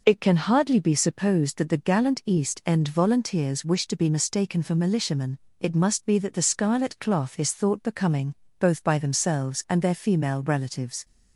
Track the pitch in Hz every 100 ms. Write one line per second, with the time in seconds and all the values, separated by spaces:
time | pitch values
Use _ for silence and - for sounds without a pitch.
0 | - 208 196 175 175 254 285 240 165 147
1 | 175 - 202 185 143 - 156 160 - 190
2 | 262 262 - 175 135 - - 165 147 156
3 | 190 247 226 185 139 135 160 185 - 175
4 | 165 156 - 208 196 175 151 165 175 220
5 | - 143 131 135 - _ 175 165 190 -
6 | - 208 190 - 156 - 208 247 262 -
7 | - 180 135 - 147 - 202 202 - -
8 | 185 143 139 - - _ 180 160 170 151
9 | 147 135 185 147 135 135 - 180 180 175
10 | - 180 139 135 139 143 131 - 123 -
11 | - _ _